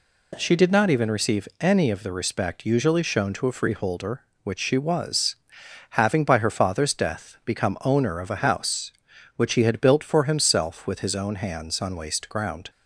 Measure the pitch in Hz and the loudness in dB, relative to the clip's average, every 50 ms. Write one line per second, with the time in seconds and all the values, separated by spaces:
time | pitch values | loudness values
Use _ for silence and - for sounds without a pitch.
0 | _ _ _ _ _ _ - - - - 170 165 180 175 196 202 208 190 147 117 | _ _ _ _ _ _ -10 -8 0 2 4 4 4 4 6 4 4 4 2 2
1 | 117 107 107 104 - - 107 101 - - _ _ - 180 202 196 165 120 101 95 | 2 0 0 0 0 0 0 0 -2 -6 _ _ 2 2 4 4 4 2 0 -2
2 | 107 101 90 92 87 - - - 98 87 - - - 107 113 120 131 156 160 170 | -4 -6 -6 -4 -6 -4 -4 -2 -4 -4 -4 -4 -2 0 0 2 2 2 0 0
3 | 165 - - 117 98 101 98 - - 90 - - - 110 104 - - 95 90 87 | -2 0 0 0 0 0 -4 -2 -4 -4 -2 -2 -2 -2 -2 -2 -4 -4 -4 -4
4 | 95 101 120 - _ _ _ _ _ 104 95 - - - 131 131 143 160 175 160 | -6 -6 -8 -8 _ _ _ _ _ -8 -6 -4 -2 0 0 0 0 0 -2 -2
5 | - - - - - - - _ _ _ - - - - - - - _ - - | -4 -4 -4 -2 -2 -2 -4 _ _ _ -20 -20 -20 -20 -20 -20 -20 _ 0 2
6 | 110 110 - 160 151 - 135 107 110 107 - - 110 92 92 - 143 143 - - | 2 4 2 2 4 4 4 4 4 0 2 2 2 2 2 0 -2 -2 0 -2
7 | 98 82 76 - - - - _ _ - 110 - - 104 95 - - 135 135 143 | -2 -2 -2 -6 -12 -20 -20 _ _ -6 -2 0 0 -2 -2 0 0 2 2 2
8 | 135 104 82 85 92 95 104 - - 135 92 - - - - - - - _ _ | 2 0 -4 -6 -6 -6 -4 0 2 0 0 0 -2 -6 -6 -6 -8 -12 _ _
9 | _ _ - - - - _ - 120 - - 127 113 113 113 107 - 131 139 151 | _ _ -20 -20 -20 -18 _ -2 -2 0 2 2 2 2 2 4 6 6 6 4
10 | - - - 156 135 135 156 151 - - - 98 80 80 - - - - 95 - | 2 2 2 2 2 2 0 0 2 2 2 2 0 -2 -8 -8 -6 -6 -6 -4
11 | - 95 95 98 98 101 107 92 110 98 82 80 80 80 - - 101 95 95 85 | -4 -4 -4 -4 -4 -4 -4 -6 -6 -6 -6 -8 -8 -8 -6 -6 -4 -6 -6 -8
12 | 80 78 - - - - - 107 107 92 78 82 87 - _ _ _ | -8 -6 -6 -8 -8 -6 -6 -6 -4 -4 -6 -10 -14 -18 _ _ _